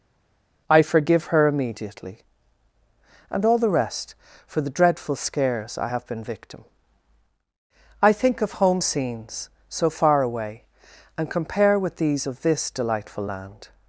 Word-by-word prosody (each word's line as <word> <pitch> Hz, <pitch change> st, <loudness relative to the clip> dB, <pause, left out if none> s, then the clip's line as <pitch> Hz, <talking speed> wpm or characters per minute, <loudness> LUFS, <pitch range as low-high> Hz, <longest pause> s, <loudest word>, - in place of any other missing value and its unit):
I 155 Hz, 0 st, +9 dB
forgive 160 Hz, +1 st, +3 dB
her 155 Hz, -2 st, +4 dB
immediately 115 Hz, -7 st, -4 dB, 1.1 s
and 210 Hz, -, -1 dB
all 230 Hz, +1 st, +5 dB
the 230 Hz, -2 st, +2 dB
rest 175 Hz, -, -2 dB, 0.3 s
for 155 Hz, -, -2 dB
the 140 Hz, -, -5 dB
dreadful 170 Hz, -1 st, +2 dB
scares 125 Hz, -7 st, -2 dB
I -, -, -3 dB
have 120 Hz, 0 st, -5 dB
been 115 Hz, -2 st, -7 dB
victim. 110 Hz, -2 st, -12 dB, 1.4 s
I 205 Hz, +1 st, +8 dB
think 245 Hz, +3 st, 0 dB
of 215 Hz, -, -1 dB
home 185 Hz, -2 st, +2 dB
scenes, 120 Hz, -9 st, -3 dB, 0.2 s
so 165 Hz, -1 st, 0 dB
far 150 Hz, -3 st, +4 dB
away, 115 Hz, -3 st, -6 dB, 0.5 s
and 160 Hz, -1 st, -3 dB
compare 205 Hz, +4 st, +2 dB
with 180 Hz, -3 st, -4 dB
these 145 Hz, -4 st, 0 dB
of 130 Hz, -2 st, -7 dB
this 160 Hz, -2 st, 0 dB
delightful 110 Hz, -4 st, -4 dB
land. 100 Hz, +1 st, -10 dB
145 Hz, 140 wpm, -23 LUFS, 115-170 Hz, 1.4 s, I